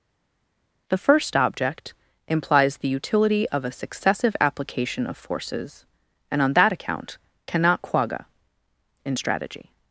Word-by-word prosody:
The 185 Hz, -, +2 dB
first 285 Hz, +10 st, +3 dB
object -, -, 0 dB, 0.3 s
implies 145 Hz, -4 st, +3 dB
the 135 Hz, -, -4 dB
utility 210 Hz, +10 st, +1 dB
of 140 Hz, -2 st, -3 dB
a 125 Hz, -, -4 dB
successive 205 Hz, -, 0 dB
application 140 Hz, -3 st, -1 dB
of -, -, -8 dB
forces, -, -, -8 dB, 0.5 s
and 145 Hz, -, 0 dB
on 135 Hz, 0 st, +3 dB
that 185 Hz, +5 st, +6 dB
account 180 Hz, -, -7 dB, 0.3 s
cannot 170 Hz, +1 st, +3 dB
quagga -, -, -2 dB, 0.8 s
in 135 Hz, -1 st, -2 dB
Strategy. -, -, -4 dB
155 Hz, 120 wpm, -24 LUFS, 140-200 Hz, 0.8 s, that